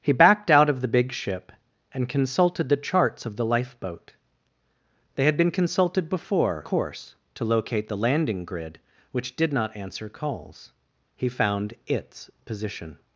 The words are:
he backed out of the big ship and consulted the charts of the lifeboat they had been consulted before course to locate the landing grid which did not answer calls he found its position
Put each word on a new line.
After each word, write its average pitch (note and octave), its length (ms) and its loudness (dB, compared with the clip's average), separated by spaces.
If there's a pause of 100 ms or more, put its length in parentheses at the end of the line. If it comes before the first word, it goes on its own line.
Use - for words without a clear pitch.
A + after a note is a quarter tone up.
he - 100 2
backed F3 380 6
out D3 200 8
of C3 120 -2
the B2 60 -2
big B2 240 2
ship - 400 -6 (420)
and B2+ 160 -2
consulted D3 600 0
the C#3+ 80 4
charts C#3+ 480 0
of G#2 100 -8
the A2+ 100 -2
lifeboat A#2 680 -4 (1000)
they C3+ 100 0
had D3 120 2
been E3+ 140 2
consulted F3+ 580 0
before B2+ 540 0
course - 540 -4 (180)
to - 100 -4
locate A2 440 0
the G#2+ 80 -4
landing A#2 480 0
grid E2 340 -8 (320)
which - 260 -6
did D#3 160 0
not A#2 240 -2
answer G2+ 320 -10
calls F2 640 -10 (440)
he B2+ 120 -2
found G#2 460 -2 (120)
its - 440 -6 (140)
position G2+ 520 -8 (200)